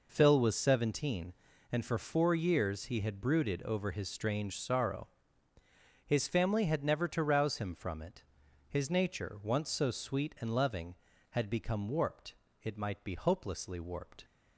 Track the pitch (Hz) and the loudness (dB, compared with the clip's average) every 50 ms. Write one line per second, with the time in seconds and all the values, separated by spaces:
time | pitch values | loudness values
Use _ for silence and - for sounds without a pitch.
0 | _ _ - - 151 147 147 139 120 113 104 - - 139 135 117 117 113 107 - | _ _ 4 6 8 8 8 8 6 2 2 2 4 4 4 4 4 -2 -2 -2
1 | - 147 113 90 82 90 - _ _ _ - _ _ _ - 120 110 - 123 110 | -4 -4 -4 -4 -6 -10 -12 _ _ _ -20 _ _ _ -2 -2 0 0 -2 -2
2 | - - - 160 165 175 170 165 160 175 175 143 104 98 98 98 - - 123 110 | -2 -2 0 2 4 4 2 2 2 2 2 4 2 2 0 -4 -4 -4 -4 -2
3 | 98 107 101 98 104 127 151 165 143 110 90 85 - - 110 104 101 101 78 - | -2 -2 -4 -2 0 2 2 2 2 0 -2 -2 -2 -2 -2 -2 -2 -2 -4 -4
4 | 98 - - - - 110 104 104 104 101 - - - - 127 127 120 98 - - | -6 -6 -6 -2 -2 -2 0 0 -2 -4 -6 -8 -4 -2 0 0 0 0 -2 -6
5 | - - _ _ _ _ _ _ _ _ _ - _ _ _ _ - _ _ _ | -10 -14 _ _ _ _ _ _ _ _ _ -20 _ _ _ _ -20 _ _ _
6 | _ - 151 139 - - - 175 180 190 208 226 214 156 160 143 139 147 151 147 | _ 0 0 0 0 0 2 2 2 2 2 2 2 2 0 0 2 0 0 2
7 | 170 160 - 170 156 147 147 143 143 151 - - 110 92 82 - - 92 80 78 | 0 -2 0 0 2 4 4 4 4 2 0 -2 -4 -6 -6 -6 -6 -6 -4 -4
8 | 78 87 - - _ _ _ _ - - _ _ _ _ - 143 139 135 175 185 | -8 -12 -14 -20 _ _ _ _ -20 -20 _ _ _ _ -4 -4 -2 0 0 0
9 | 185 180 - - 92 85 - 101 101 104 120 147 160 - - - 151 127 - - | 0 0 -2 -6 -8 -8 -8 -8 -2 0 0 0 0 -4 -2 0 0 0 0 -4
10 | - - 135 139 147 156 - - 117 113 113 123 139 135 113 90 82 82 85 _ | -6 -4 -2 -2 -2 -4 -6 -8 -6 -2 0 0 0 0 -2 -4 -8 -8 -12 _
11 | _ _ _ _ _ _ - 123 113 101 120 113 - - 113 104 101 104 135 165 | _ _ _ _ _ _ -2 -2 -2 0 -2 -4 -2 -2 -2 -2 -2 -2 0 0
12 | 147 - - - _ - - _ _ _ _ _ _ 110 104 107 104 104 101 - | -2 -2 -4 -10 _ -18 -18 _ _ _ _ _ _ -8 -6 -4 -4 -6 -6 -6
13 | _ 101 90 - - 170 190 185 - 98 87 - - - 90 87 82 85 87 82 | _ -8 -8 0 2 0 0 2 -2 -6 -6 -6 -6 -8 -8 -8 -6 -6 -8 -8
14 | - _ - - - _ _ _ _ _ _ | -10 _ -20 -20 -20 _ _ _ _ _ _